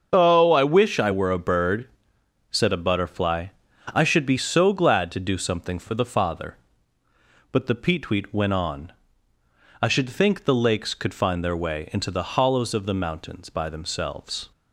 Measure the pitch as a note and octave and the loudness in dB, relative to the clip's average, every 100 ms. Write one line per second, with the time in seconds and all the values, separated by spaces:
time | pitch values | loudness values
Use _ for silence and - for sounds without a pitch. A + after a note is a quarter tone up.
0 | _ G3 E3+ E3+ E3+ D3+ C#3+ F3 G#3+ - | _ 4 6 6 6 6 6 4 4 2
1 | G#2 F#2+ F#2 F#2 E2+ F2+ F2 G#2 B2 _ | 0 0 0 0 0 2 2 -2 -6 _
2 | _ _ _ _ _ - G#2+ F#2 F2 F2+ | _ _ _ _ _ 0 0 0 0 0
3 | F2 - F2 E2 F#2 _ _ _ - - | -2 -2 -2 -2 -6 _ _ _ -6 -2
4 | - E3 C3+ C3 - E3 F#3+ F#3+ E3 G#2 | 2 0 0 -2 0 2 2 2 2 2
5 | F2 - F#2 F#2 - F2+ - F2+ - A2+ | 0 -6 -4 -4 -4 -6 -6 -8 -6 -4
6 | A#2+ A#2 F2+ D#2 D#2 - _ _ _ _ | -2 0 -2 -4 -12 -16 _ _ _ _
7 | _ _ _ _ _ C3 - A#2 - F3+ | _ _ _ _ _ -4 0 -2 0 -2
8 | - G2+ G2 G#2 G2+ F#2+ E2+ C#2+ E2 _ | -2 -4 -2 -2 0 0 -2 -6 -12 _
9 | _ _ _ _ _ _ _ - A2+ C#3+ | _ _ _ _ _ _ _ -4 -2 0
10 | B2+ - G3+ G3 - B2+ A#2 G#2+ - - | -4 0 2 2 0 2 2 0 -4 -6
11 | G#2+ - G2 F2 F2 E2+ E2+ D#2 D#2+ G#2 | -6 -2 -2 0 -2 -2 -4 -6 -4 -6
12 | G2+ F2+ F2 - C3 C3 A#2 A2 G2 G2 | -4 -6 -4 0 2 0 -2 -4 -4 -4
13 | E2+ D#2+ - E2+ - E2 D#2+ D#2 D#2+ - | -4 -6 -12 -16 -10 -8 -6 -8 -10 -6
14 | D#2 C#2+ - - - _ _ | -6 -8 -12 -12 -12 _ _